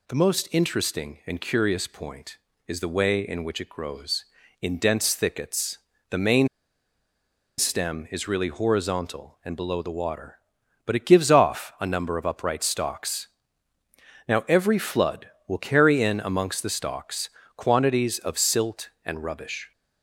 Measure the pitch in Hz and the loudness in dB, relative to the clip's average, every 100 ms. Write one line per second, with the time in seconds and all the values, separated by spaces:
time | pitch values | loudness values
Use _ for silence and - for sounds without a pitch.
0 | _ 131 185 180 - 165 170 - - - | _ 2 2 2 0 0 2 0 -2 -4
1 | 73 76 - 87 - 120 104 90 - - | -8 -12 -8 -6 0 2 2 0 -4 -10
2 | 78 69 - - _ _ - 85 87 87 | -12 -12 -18 -20 _ _ -10 -6 -2 2
3 | 98 101 98 87 82 - 90 - 78 69 | 2 2 -2 -6 -6 -8 -10 -8 -8 -8
4 | 71 - - _ _ _ 92 87 107 110 | -6 -8 -8 _ _ _ -4 0 2 2
5 | - - 95 - 71 - - - _ _ | 0 0 -2 -2 -6 -6 -6 -10 _ _
6 | _ 92 101 123 135 _ _ _ _ _ | _ 0 4 4 4 _ _ _ _ _
7 | _ _ _ _ _ - - - 85 80 | _ _ _ _ _ -4 -2 -2 -4 -4
8 | 78 92 - 95 92 76 113 107 92 92 | -8 -8 -4 -2 -2 -2 2 2 2 -2
9 | 85 71 71 _ 90 85 90 90 87 82 | -4 -10 -16 _ -10 -6 -4 -4 -4 -4
10 | 85 76 71 - _ _ _ _ - 117 | -4 -6 -12 -20 _ _ _ _ -4 -4
11 | - 180 143 147 85 - - - 98 90 | 6 6 10 6 6 0 -14 -6 -4 -2
12 | 87 85 82 80 87 78 - - 76 - | -2 -2 -2 -4 -4 -4 -4 -2 -4 -6
13 | - - - _ _ _ _ _ _ _ | -8 -8 -10 _ _ _ _ _ _ _
14 | - - - 110 - 175 196 214 - 117 | -20 -16 0 0 4 2 4 0 0 2
15 | 82 - - _ - 92 - 143 151 143 | 2 0 -18 _ -8 -8 0 6 6 6
16 | 107 104 101 95 95 - 104 - 71 65 | 2 0 -2 -2 -2 -4 -6 -4 -6 -6
17 | - - - - - - - 120 135 123 | -8 -10 -10 -12 -20 -4 2 4 4 2
18 | 123 - - - - 120 113 - - _ | 0 -2 -6 -2 0 2 -2 -6 -18 _
19 | - 78 80 78 101 - - _ _ _ | -10 -6 -8 -8 -10 -12 -14 _ _ _